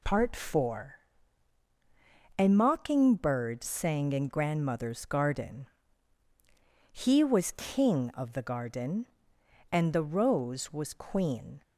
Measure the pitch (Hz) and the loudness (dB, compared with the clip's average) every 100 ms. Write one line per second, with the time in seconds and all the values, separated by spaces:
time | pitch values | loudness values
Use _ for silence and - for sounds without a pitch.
0 | - 202 240 - - 156 123 107 131 - | 0 0 0 -4 -4 -2 -2 -6 -12 -20
1 | _ _ _ _ _ _ _ _ _ _ | _ _ _ _ _ _ _ _ _ _
2 | _ _ _ - 196 202 247 320 - 285 | _ _ _ 2 6 6 6 2 0 4
3 | 262 208 151 131 117 117 - - 170 151 | 6 4 2 0 -2 -6 -8 -4 -2 0
4 | 143 139 139 156 147 151 139 120 120 117 | 0 0 -2 -2 -2 0 -2 -2 -6 -8
5 | - 143 147 135 107 113 135 _ _ _ | -4 0 0 -2 -8 -12 -16 _ _ _
6 | _ _ _ _ _ _ _ _ _ - | _ _ _ _ _ _ _ _ _ -4
7 | 247 277 302 220 175 - - - 269 151 | 2 4 6 2 0 -8 -6 0 2 2
8 | 240 - 123 131 120 120 120 123 123 202 | -2 -6 -8 -8 -6 -6 -6 -6 -6 -6
9 | 247 _ _ _ _ _ _ 175 165 165 | -8 _ _ _ _ _ _ 0 2 0
10 | 151 175 247 190 123 131 - 151 151 - | -2 0 2 2 -2 -8 -8 -8 -8 -10
11 | - 196 170 139 139 135 _ | -6 -2 -2 -2 -8 -18 _